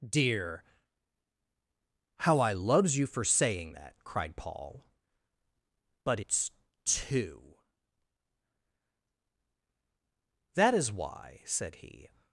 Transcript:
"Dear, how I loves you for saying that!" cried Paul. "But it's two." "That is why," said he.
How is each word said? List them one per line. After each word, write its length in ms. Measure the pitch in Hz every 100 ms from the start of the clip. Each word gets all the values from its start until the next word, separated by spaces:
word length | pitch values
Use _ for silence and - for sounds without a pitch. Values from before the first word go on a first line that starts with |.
| 120
"Dear, 560 | 147 127 110 87 82 _ _ _ _ _ _ _ _ _ _ _ _ _ _ _ -
how 220 | 170 151
I 140 | 113
loves 440 | 95 101 151 190 139
you 100 | 139
for 160 | -
saying 500 | 110 - 131 92 82
that!" 220 | 71 71 _
cried 320 | - - 80 -
Paul. 480 | - - 71 135 _ _ _ _ _ _ _ _ _ _ _ _
"But 160 | - 113
it's 340 | 98 - - _ _ _
two." 720 | - - - 135 92 62 67 - _ _ _ _ _ _ _ _ _ _ _ _ _ _ _ _ _ _ _ _ _ _ _ _ _ _ _ _ _
"That 180 | - 226
is 180 | 233 117
why," 500 | 101 73 - - -
said 300 | - - 85
he. 340 | - - 60 69 _ _